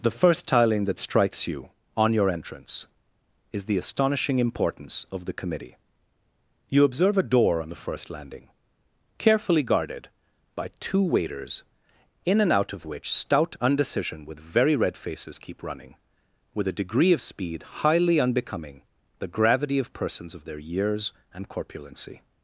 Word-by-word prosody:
The 115 Hz, -, 0 dB
first 175 Hz, -1 st, +5 dB
tiling 115 Hz, -5 st, +4 dB
that 95 Hz, -, -2 dB
strikes -, -, +2 dB
you, -, -, -7 dB, 0.3 s
on 110 Hz, 0 st, +4 dB
your 105 Hz, -3 st, +3 dB
entrance, 85 Hz, -4 st, -4 dB, 0.7 s
is 100 Hz, -2 st, -5 dB
the 105 Hz, -2 st, 0 dB
astonishing 135 Hz, +6 st, +1 dB
importance 120 Hz, -1 st, -1 dB
of 95 Hz, -2 st, -8 dB
the -, -, -5 dB
committee. 60 Hz, -, -7 dB, 0.9 s
You 140 Hz, +1 st, +5 dB
observe 180 Hz, +9 st, +3 dB
a 190 Hz, -, 0 dB
door 115 Hz, -10 st, +4 dB
on 80 Hz, -, -10 dB
the 85 Hz, -2 st, -12 dB
first -, -, -5 dB
landing, 75 Hz, -2 st, -13 dB, 0.7 s
carefully 215 Hz, -7 st, +4 dB
guarded 125 Hz, -, -2 dB, 0.5 s
by -, -, -6 dB
two 195 Hz, 0 st, +1 dB
waiters, 180 Hz, -, -1 dB, 0.6 s
in 200 Hz, +4 st, +4 dB
and 205 Hz, -, +3 dB
out 100 Hz, 0 st, +2 dB
of 95 Hz, -5 st, -10 dB
which 75 Hz, -2 st, -2 dB
stout 155 Hz, +4 st, +3 dB
undecision 125 Hz, -, +1 dB
with 75 Hz, 0 st, -13 dB
very 80 Hz, +2 st, +3 dB
red -, -, 0 dB
faces -, -, 0 dB
keep -, -, -15 dB
running, -, -, -10 dB, 0.5 s
with 105 Hz, -2 st, -3 dB
a 95 Hz, -, -4 dB
degree 115 Hz, -, +4 dB
of 170 Hz, -, 0 dB
speed 85 Hz, -5 st, -4 dB
highly 165 Hz, +1 st, +3 dB
unbecoming 95 Hz, -, -3 dB, 0.3 s
the -, -, -6 dB
gravity 130 Hz, +6 st, +2 dB
of 135 Hz, -, -2 dB
persons 85 Hz, -1 st, -3 dB
of -, -, -16 dB
their 75 Hz, -, -9 dB
years 100 Hz, +7 st, -1 dB, 0.2 s
and -, -, -11 dB
corpulency. -, -, -5 dB
115 Hz, 155 wpm, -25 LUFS, 90-145 Hz, 0.9 s, first